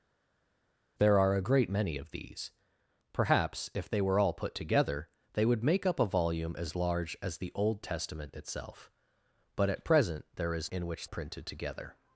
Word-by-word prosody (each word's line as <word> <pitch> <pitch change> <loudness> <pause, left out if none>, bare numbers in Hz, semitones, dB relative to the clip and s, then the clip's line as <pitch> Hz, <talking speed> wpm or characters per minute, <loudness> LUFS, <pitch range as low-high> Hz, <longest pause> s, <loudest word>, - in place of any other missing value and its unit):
There 105 -1 +7
are 95 0 +5
a 100 - +2
great 125 +1 +4
many 100 -6 0
of 70 +3 -12
these: - - -8 0.6
perhaps, - - +2
if - - -5
they 105 - +1
were 95 +1 +3
all 100 -4 +4
put - - -6
together, 70 +3 +1 0.2
they 105 - +3
would 120 -1 +3
make 175 +9 +3
up 180 -3 +2
a - - +6
volume 85 -3 0
as 85 -1 -5
large 85 -2 -1
as 95 -5 -4
the 90 - -6
Old 105 +1 0
Testament 75 -3 -5
itself; - - -9 0.7
but 100 0 +3
at 95 - -3
present 120 - +4
there 85 0 -1
is 80 -1 -4
in 90 -2 -4
which 85 -1 -6
printed - - -8
together. - - -7
95 Hz, 180 wpm, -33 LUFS, 85-105 Hz, 0.7 s, There